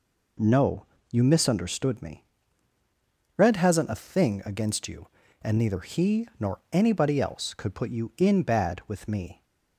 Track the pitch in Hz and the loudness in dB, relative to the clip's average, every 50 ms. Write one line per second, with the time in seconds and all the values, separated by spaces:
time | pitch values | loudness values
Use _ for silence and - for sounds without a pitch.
0 | _ _ _ _ _ _ _ - 113 107 120 139 135 92 87 98 - _ _ _ | _ _ _ _ _ _ _ 0 2 4 4 4 4 2 0 -4 -12 _ _ _
1 | _ _ - 117 120 131 160 160 - - 117 92 87 92 - - - 135 117 - | _ _ 0 2 4 4 4 4 4 0 0 -2 -4 -6 -6 -4 -4 -4 -4 -4
2 | 80 82 76 - _ _ _ _ _ _ _ _ _ _ _ _ _ _ _ _ | -10 -16 -16 -18 _ _ _ _ _ _ _ _ _ _ _ _ _ _ _ _
3 | _ _ _ _ _ _ _ - 190 240 220 180 175 185 165 165 135 113 110 - | _ _ _ _ _ _ _ 2 4 4 4 4 2 4 4 2 0 -2 -6 -10
4 | - - - 190 180 120 101 98 - 107 98 117 107 107 101 - - - 80 - | -10 -4 0 0 2 2 0 -4 -6 -8 -6 -4 -2 -2 -4 -4 -8 -10 -14 -14
5 | - _ _ _ _ _ _ _ - 113 107 110 117 110 98 87 - - - 165 | -16 _ _ _ _ _ _ _ -4 0 0 2 2 0 -2 -4 -6 -6 -2 -2
6 | 175 202 214 220 226 - _ _ 110 98 95 - _ _ - 175 220 233 214 175 | 0 0 0 -2 -4 -8 _ _ -6 -6 -6 -6 _ _ 0 2 2 2 2 2
7 | 151 143 147 139 101 87 - - - - - - - 107 - - 127 - 123 113 | 0 0 2 0 -2 -2 -4 -8 -10 -10 -10 -8 -8 -8 -6 -6 -8 -6 -4 -6
8 | 113 110 _ - 180 202 202 190 156 - 117 110 95 85 90 - - - 104 - | -6 -8 _ 0 2 4 4 2 2 2 0 0 0 -2 -4 -8 -10 -12 -12 -10
9 | - - 107 101 87 85 - _ _ _ _ _ _ _ _ | -6 -6 -6 -4 -6 -8 -14 _ _ _ _ _ _ _ _